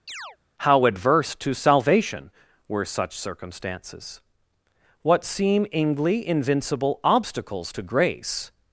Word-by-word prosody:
How 140 -3 +6
adverse 120 - +2
to 135 - -4
salvation 145 - +3 0.4
were - - -3
such - - -5
circumstances! 90 0 -10 0.8
what 170 +2 +4
seem 200 +1 +1
ingly 160 +5 0
invincible 140 -3 -1
obstacles 120 - 0
to - - -8
grace 90 - -1
145 Hz, 95 wpm, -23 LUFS, 125-175 Hz, 0.8 s, How